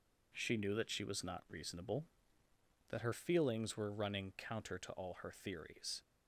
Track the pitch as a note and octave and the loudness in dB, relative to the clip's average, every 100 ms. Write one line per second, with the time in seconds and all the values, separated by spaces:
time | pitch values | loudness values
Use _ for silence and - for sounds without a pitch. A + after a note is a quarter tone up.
0 | _ _ _ - - A#2 G2+ G#2 G#2 - | _ _ _ -4 2 4 4 2 2 0
1 | G2+ G2+ F#2 F2 - E2+ - F2 G#2+ A#2 | -2 -2 -2 -6 -6 -6 -6 -6 0 0
2 | D#3+ _ _ _ _ _ _ _ _ A2 | -2 _ _ _ _ _ _ _ _ 0
3 | A#2 - - F3 C#3+ A2+ A2 - G#2 G#2 | 0 0 4 6 6 4 0 0 -2 2
4 | G2+ G2+ G2 - - A2+ - F#2 - - | 2 2 -2 -8 -4 -4 -2 -6 -6 -6
5 | F#2 F2 F2+ - G#2 E2+ D#2 - - - | -6 -6 -8 -6 -4 -4 -6 -8 -6 -6
6 | _ _ | _ _